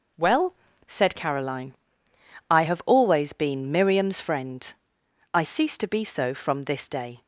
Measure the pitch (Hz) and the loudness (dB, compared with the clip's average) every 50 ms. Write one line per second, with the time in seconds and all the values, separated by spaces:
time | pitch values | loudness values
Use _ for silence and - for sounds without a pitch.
0 | _ _ _ - 160 180 226 285 370 359 _ _ _ _ _ _ _ _ - - | _ _ _ 0 2 4 4 4 2 0 _ _ _ _ _ _ _ _ 0 2
1 | 202 185 - - - 160 143 139 135 131 131 131 127 135 - _ _ _ _ _ | 2 2 2 -2 -4 -4 -2 -2 -4 -4 -6 -8 -10 -12 -16 _ _ _ _ _
2 | _ _ _ _ _ _ - - _ _ 165 160 165 156 151 160 - - 254 269 | _ _ _ _ _ _ -20 -20 _ _ 4 4 4 2 -2 -2 4 4 6 6
3 | 254 202 170 147 147 147 - - 156 143 139 135 135 135 147 175 196 196 190 196 | 6 6 4 2 2 -2 -4 -2 -2 -2 -2 -4 -4 0 2 2 4 4 4 2
4 | 196 190 185 - - - 160 139 131 131 127 127 - - - _ _ _ _ _ | 2 0 -2 -4 -4 -4 -4 -4 -4 -8 -10 -10 -12 -14 -14 _ _ _ _ _
5 | _ _ _ _ _ _ - 175 160 - - - 311 302 - - 220 180 - 220 | _ _ _ _ _ _ -2 0 0 0 -2 -2 -2 -2 -2 -6 -4 -2 -2 -4
6 | 214 - - - 131 123 139 - - - 135 143 139 139 143 127 - - - 135 | -4 -4 -4 -2 -2 -2 -4 -4 -2 -2 -2 -2 -2 -4 -6 -6 -6 -8 -8 -8
7 | 123 120 120 120 _ | -8 -10 -14 -18 _